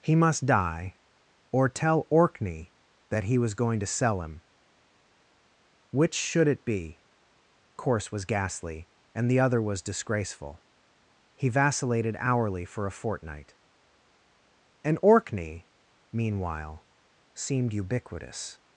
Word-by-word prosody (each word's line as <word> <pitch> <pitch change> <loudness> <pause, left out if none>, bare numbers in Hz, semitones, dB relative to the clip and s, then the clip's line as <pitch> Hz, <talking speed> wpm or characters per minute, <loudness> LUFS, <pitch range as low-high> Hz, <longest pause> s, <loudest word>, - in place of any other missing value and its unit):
He 155 -1 +4
must 160 -5 +4
die 90 - +1 0.6
or 130 +2 +4
tell 160 +3 +1
Orkney 105 - +2 0.4
that 110 -2 -1
he 125 +5 +2
was 120 -3 +1
going 115 +1 0
to - - -2
sell 110 -3 +1
him! 80 0 -12 1.5
Which 155 +7 +3
should 165 -2 +3
it 145 - +1
be? 95 -10 -5 0.7
Course 110 -6 -1
was 105 -2 -6
ghastly, 90 -4 -4 0.2
and 120 +2 -1
the 130 +1 +5
other 130 -3 +4
was 100 -5 -3
disgraceful. 100 -7 -5 0.7
He 135 -2 0
vacillated 120 -4 +2
hourly 115 -8 0
for 100 +2 -6
a - - -6
fortnight. 80 - -8 1.3
And 155 +2 +1
Orkney, 105 - +4 0.4
meanwhile, 85 -9 -5 0.5
seemed 125 -4 -2
ubiquitous. 100 - -6
110 Hz, 115 wpm, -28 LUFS, 90-130 Hz, 1.5 s, the